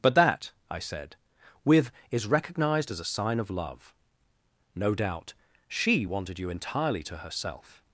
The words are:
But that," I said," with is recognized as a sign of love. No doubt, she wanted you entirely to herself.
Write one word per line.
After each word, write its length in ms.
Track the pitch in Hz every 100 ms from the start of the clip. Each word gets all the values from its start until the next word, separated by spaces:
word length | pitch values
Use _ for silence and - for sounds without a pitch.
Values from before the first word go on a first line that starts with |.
But 160 | 131
that," 360 | 131 165 85 - _ _
I 80 | 85
said," 360 | - 78 73 - _ _ - _
with 260 | 139 160 127 - -
is 160 | 120 104
recognized 640 | 151 - 175 151 156 147
as 80 | 87
a 60 |
sign 340 | 82 - 104 117
of 100 | 101
love. 440 | 92 78 64 - _ _ _ _ _ _ _ _
No 200 | 85 104
doubt, 380 | 104 104 82 - - _ _ _
she 380 | - 226 208
wanted 340 | 92 98 92 92
you 120 | 90
entirely 540 | 87 - 131 156 98
to 140 | 76 80
herself. 640 | - - 98 65 - - _